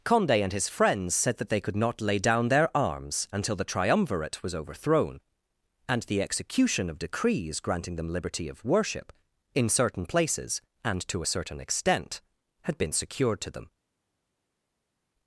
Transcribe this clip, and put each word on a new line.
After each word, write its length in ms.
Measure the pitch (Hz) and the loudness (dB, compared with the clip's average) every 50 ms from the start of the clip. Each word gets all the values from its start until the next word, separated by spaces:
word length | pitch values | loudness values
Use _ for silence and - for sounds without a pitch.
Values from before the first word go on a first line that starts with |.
| _ | _
Conde 280 | - 233 233 196 147 | 4 4 4 6 4
and 200 | 120 107 101 95 | 4 4 4 0
his 160 | 95 101 - | 0 -2 -4
friends 460 | - - - 214 214 143 101 90 87 - | -4 2 4 4 4 4 2 0 0 0
said 240 | - - 127 120 | 2 2 0 0
that 120 | - 117 - | -2 -2 -2
they 120 | 110 104 | -2 0
could 140 | - - 95 | 0 -2 0
not 260 | 104 113 117 123 - | 2 0 0 0 0
lay 160 | 110 101 101 | 0 0 2
down 300 | 104 98 120 113 117 120 | 4 4 4 4 4 4
their 280 | 120 131 143 160 - - | 4 4 4 4 4 4
arms 520 | 147 131 92 71 69 69 71 - - - - | 2 2 2 0 -4 -6 -6 -4 -4 -4 -4
until 240 | - 101 98 - 107 | -4 -4 -2 -2 -2
the 100 | 90 92 | -2 -4
triumvirate 760 | - - 98 92 107 151 208 202 - 98 82 78 78 - - | -4 -2 0 2 4 4 2 2 0 -2 -4 -4 -4 -8 -8
was 120 | - 92 85 | -6 -6 -6
overthrown, 680 | 80 73 - 85 - - 143 160 156 107 73 65 71 _ _ _ _ _ _ _ _ _ _ _ _ _ | -6 -8 -8 -12 -6 0 2 2 2 2 0 -4 -14 _ _ _ _ _ _ _ _ _ _ _ _ _
and 160 | - 127 117 - | -2 -2 -2 0
the 180 | - 104 98 | 0 0 0
execution 680 | 95 - - - 95 - - - 262 240 - - 98 | 0 0 -2 -6 -6 -2 2 4 4 4 4 0 -2
of 100 | 85 78 | -2 -4
decrees 640 | - 85 80 - - - 240 226 135 85 78 76 - | -6 -8 -6 -4 0 0 2 2 0 -2 -4 -8 -6
granting 360 | - - 92 87 82 90 87 | -2 -2 -2 -2 -2 -6 -6
them 120 | 82 82 | -4 -4
liberty 400 | 82 85 90 82 87 - - 87 | -2 -4 -4 -4 -4 -6 -6 -8
of 160 | 73 67 - - | -8 -10 -8 -2
worship, 480 | 117 165 214 208 - - - - - - _ _ _ _ _ _ _ _ | 0 0 0 0 -2 -6 -8 -10 -14 -20 _ _ _ _ _ _ _ _
in 140 | 139 117 | 0 2
certain 380 | 107 - - 127 104 - 98 90 | 2 2 2 2 2 0 -4 -6
places 560 | - - 170 170 - - - 64 - - - _ _ _ _ - | 0 0 0 0 0 -2 -6 -4 -8 -8 -8 _ _ _ _ -4
and 220 | 117 95 90 - - | -2 -2 -2 -4 -4
to 120 | - 92 | -4 -4
a 60 | 78 | -2
certain 340 | - - 95 80 - 76 69 | -2 -4 -4 -4 -6 -10 -12
extent, 600 | 65 - - - - 185 180 110 - - - - _ _ _ _ _ _ _ _ _ | -6 -4 -4 0 2 2 0 0 -2 -8 -14 -14 _ _ _ _ _ _ _ _ _
had 140 | - 160 _ | -6 -2 _
been 160 | - 78 | -2 -2
secured 480 | - - - - - - 135 117 104 - | -2 -4 -4 -4 -2 0 2 0 2 -2
to 100 | - - | -6 -10
them. 200 | - 62 55 - _ _ _ _ _ _ _ _ _ _ _ _ _ _ _ _ _ _ _ _ _ _ _ _ _ _ _ _ _ _ _ | -10 -10 -12 -12 _ _ _ _ _ _ _ _ _ _ _ _ _ _ _ _ _ _ _ _ _ _ _ _ _ _ _ _ _ _ _